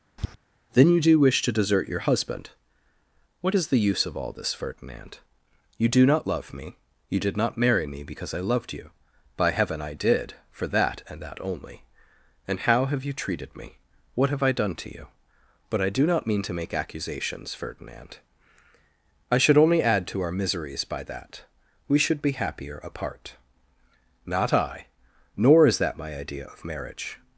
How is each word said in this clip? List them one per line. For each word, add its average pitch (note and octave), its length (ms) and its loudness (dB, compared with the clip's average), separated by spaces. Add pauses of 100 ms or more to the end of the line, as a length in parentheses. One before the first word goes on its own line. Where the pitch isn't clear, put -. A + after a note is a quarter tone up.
(720)
"Then C3+ 140 8
you F3 120 6
do D#3+ 180 6
wish C3+ 240 4
to A#2+ 100 -2
desert G2+ 360 2
your F2 120 -4
husband?" - 500 -2 (880)
"What F#3+ 160 0
is F3+ 140 0
the B2+ 100 4
use G2+ 260 2
of D#2+ 100 -8
all B1 180 -6
this, G#1 200 -6
Ferdinand? B1+ 680 -10 (580)
You A2+ 120 2
do B2+ 160 6
not D3 220 2
love D#2+ 260 -4
me. C#2 240 -12 (320)
You G2 100 0
did F2+ 180 -2
not G#2+ 200 -2
marry A2 300 2
me C#2+ 160 -8
because D#2 300 -10
I F2+ 80 -4
loved A#2 320 -2
you." - 180 -12 (440)
"By F2 160 2
heaven E2 300 -2
I D2+ 140 -8
did; G2+ 400 0 (160)
for - 160 -6
that F2 420 0
and D#2 140 -12
that D2 180 -12
only." - 440 -8 (600)
"And A#2 140 -4
how B2 240 2
have C3+ 180 -4
you C#3 100 -6
treated D2+ 420 -6
me?" A1 220 -14 (360)
"What C3 160 2
have C#3 140 -2
I C3 80 2
done G#2 260 0
to - 160 -12
you?" D#2+ 140 -14 (600)
"But G#2 120 0
I F#2+ 80 2
do B2 160 2
not E3+ 220 0
mean G#2 160 0
to - 100 -6
make E2+ 200 -6
accusations, D2+ 840 -6
Ferdinand. A1+ 640 -12 (1120)
I B2+ 60 2
should C#3 200 6
only E3 240 6
add G#2 280 2
to G2 120 -4
our F2 100 -2
miseries F2 520 -4
by D2 220 -6
that. B1+ 400 -12 (420)
We C#3+ 100 4
should D3 240 0
be C#3+ 120 0
happier D2 460 -6
apart." - 580 -10 (880)
"Not F2+ 280 0
I. D#2+ 340 -2 (500)
Nor D3+ 280 8
is A#2 140 4
that D#2+ 180 0
my D#2 180 -8
idea C#2+ 300 -8
of - 200 -18
marriage. D2 540 -8 (180)